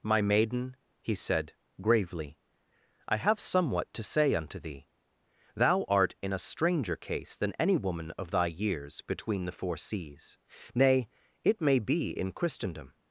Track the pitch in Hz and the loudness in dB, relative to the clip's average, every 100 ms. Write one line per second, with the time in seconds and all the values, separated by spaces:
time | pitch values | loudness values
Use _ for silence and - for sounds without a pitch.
0 | 110 110 101 104 110 123 127 127 _ _ | 2 2 4 4 4 0 -6 -10 _ _
1 | - 104 - 87 78 _ _ - 98 117 | -4 -2 0 0 -2 _ _ -4 2 2
2 | 92 85 73 - _ _ _ _ _ _ | 2 -6 -8 -12 _ _ _ _ _ _
3 | - 107 156 220 - 180 165 90 - - | -4 0 0 0 2 2 2 0 -2 -2
4 | 107 151 147 92 78 90 78 69 - _ | 0 2 2 2 -2 -8 -8 -10 -14 _
5 | _ _ _ _ _ - 127 190 190 98 | _ _ _ _ _ 0 2 2 2 4
6 | 92 - 98 95 - - 170 175 104 82 | 4 0 -2 0 -2 0 0 2 0 -4
7 | - 82 76 - 104 - 175 170 95 82 | -4 -4 -4 -2 -2 0 0 2 0 -2
8 | 80 - 87 92 87 82 104 80 71 - | -6 -8 -2 0 0 0 -2 -2 -4 -8
9 | - 92 - 98 90 - 92 80 - 104 | -6 -6 -2 -2 -2 -4 -4 -2 -2 -2
10 | 78 71 - - _ - - 120 135 131 | -6 -10 -12 -12 _ -20 -6 2 4 4
11 | 120 _ _ _ - 220 147 135 107 165 | 0 _ _ _ 0 2 2 2 2 0
12 | 104 - 92 - 170 - 101 78 65 _ | 0 -2 -4 -2 -2 -2 -4 -6 -12 _
13 | _ | _